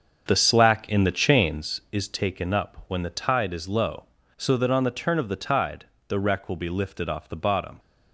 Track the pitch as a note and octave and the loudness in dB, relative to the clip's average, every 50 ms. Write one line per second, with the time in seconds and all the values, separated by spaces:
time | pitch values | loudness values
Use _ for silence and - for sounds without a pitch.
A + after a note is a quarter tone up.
0 | _ _ _ _ _ - G#2 - - - - A#2 A2+ A2+ A2 - - - G#2+ G#2 | _ _ _ _ _ 2 2 4 4 4 6 6 6 6 6 2 -2 0 2 4
1 | G2 F#2 F2 - - - D3 B2+ F#2+ D#2 D2+ D2+ D#2 - - - _ _ - G2+ | 4 4 2 2 2 4 4 4 4 2 -2 -6 -8 -10 -12 -12 _ _ -6 -6
2 | G2 - - - G#2 F#2+ F2+ - - F2+ G2 G2+ F2 - - - - _ F#2 F2+ | -6 -4 -6 -4 -4 -4 -2 -4 -4 -2 0 -2 -2 -4 -12 -20 -10 _ -4 -4
3 | F2 E2+ - - - - C3 B2+ A2 F#2 F2 E2 E2 F#2 G2+ A2+ G#2+ E2+ - - | -4 -4 -6 -4 -2 0 0 0 0 -2 -6 -8 -6 -2 0 0 0 -2 -4 -10
4 | - _ _ _ _ _ _ _ - - C3+ A#2+ B2 B2 C3 C3 C3 B2 A#2+ - | -16 _ _ _ _ _ _ _ 0 0 0 2 2 0 2 0 0 -2 -4 -4
5 | - E3+ E3+ D#3+ B2+ G2 G2 - - - C#3 C3 F#2+ D2 D2+ D#2 - _ _ _ | -4 -2 0 0 0 -2 -4 -6 -2 -2 0 0 0 -2 -6 -12 -18 _ _ _
6 | _ _ G#2+ G2+ G2 G2+ G2 F#2 - - F#2 E2 F2 E2+ F2 G2 G2 - - - | _ _ -2 0 2 0 0 0 -2 -8 -6 -6 -4 -4 -2 -2 -4 -4 -4 -6
7 | E2+ D#2+ D#2 D2+ - _ F2 D#2+ E2 G#2 G2+ F#2 D#2 - C#2 - _ _ _ _ | -4 -4 -4 -6 -8 _ -10 -4 -2 0 0 0 -2 -6 -16 -20 _ _ _ _
8 | _ _ | _ _